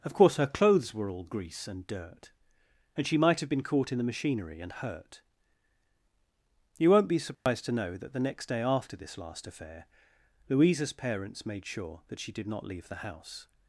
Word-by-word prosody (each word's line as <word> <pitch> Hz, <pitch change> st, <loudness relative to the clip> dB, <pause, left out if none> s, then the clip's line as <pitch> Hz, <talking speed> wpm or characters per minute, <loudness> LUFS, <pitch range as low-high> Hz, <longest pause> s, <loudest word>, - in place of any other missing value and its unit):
Of -, -, -7 dB
course 190 Hz, -6 st, +8 dB
her 145 Hz, -2 st, +3 dB
clothes 195 Hz, -, +4 dB
were 105 Hz, -2 st, -5 dB
all 90 Hz, -1 st, -9 dB
grease 90 Hz, -2 st, -8 dB
and 95 Hz, -3 st, -11 dB
dirt, 95 Hz, -5 st, -12 dB, 0.6 s
and 150 Hz, -, -2 dB
she 155 Hz, +2 st, +2 dB
might 165 Hz, +1 st, +6 dB
have 155 Hz, -3 st, -6 dB
been 135 Hz, -3 st, 0 dB
caught 140 Hz, -3 st, 0 dB
in 125 Hz, -, -1 dB
the 120 Hz, -, -1 dB
machinery 110 Hz, -, -3 dB
and 90 Hz, -, -11 dB
hurt. -, -, -11 dB, 1.6 s
You 165 Hz, +2 st, +6 dB
won't 205 Hz, +1 st, +8 dB
be 170 Hz, -, +2 dB
surprised 125 Hz, -6 st, -3 dB
to 120 Hz, -, -3 dB
know 95 Hz, -6 st, -3 dB
that -, -, -14 dB
the 130 Hz, -, -4 dB
next 135 Hz, +1 st, -3 dB
day 115 Hz, -3 st, -2 dB
after 130 Hz, 0 st, -1 dB
this -, -, -14 dB
last -, -, -12 dB
affair 80 Hz, 0 st, -15 dB, 0.6 s
Louisa's 150 Hz, +2 st, +4 dB
parents 110 Hz, -5 st, -6 dB
made 100 Hz, -4 st, -8 dB
sure -, -, -9 dB
that -, -, -12 dB
she -, -, -8 dB
did 110 Hz, -1 st, -9 dB
not 105 Hz, -1 st, -6 dB
leave 90 Hz, -3 st, -11 dB
the -, -, -10 dB
house. -, -, -12 dB
120 Hz, 195 wpm, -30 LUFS, 100-150 Hz, 1.6 s, course